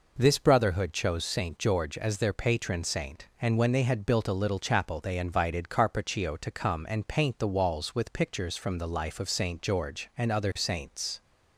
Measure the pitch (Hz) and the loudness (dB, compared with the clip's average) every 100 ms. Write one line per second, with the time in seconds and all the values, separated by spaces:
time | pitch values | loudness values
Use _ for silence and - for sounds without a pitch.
0 | _ - 127 - 147 131 107 87 90 - | _ 4 6 6 6 6 6 2 -2 0
1 | 98 85 - - 87 76 117 92 78 - | 0 0 -2 -4 -4 0 2 2 0 -4
2 | 110 104 110 - 120 117 - 87 87 87 | -4 0 -2 0 0 0 0 -4 -2 -4
3 | 71 78 - _ 120 113 120 127 127 120 | -6 -12 -20 _ 0 4 4 4 2 0
4 | 101 117 107 95 101 98 - 110 - 80 | 2 2 2 0 0 -2 0 0 0 -6
5 | 90 90 87 87 85 85 82 - 113 - | -4 -2 0 0 0 -2 -2 2 2 2
6 | - - 85 73 - - 107 85 92 107 | -4 -4 -4 -4 -8 -4 -2 -2 -4 -6
7 | - - 147 - 107 95 92 78 - 123 | -2 0 -2 0 0 2 2 0 -4 -4
8 | - - 165 - 87 - - 90 85 82 | -4 -2 -4 -2 -6 -4 -4 -4 -2 -4
9 | 80 - 98 - 92 85 - 95 71 - | -4 -6 -4 -2 -2 -4 -2 -2 -2 -8
10 | - - 117 107 101 - - 87 67 - | -12 -4 -2 0 -2 -2 -4 -4 -6 -8
11 | - - _ _ _ | -8 -8 _ _ _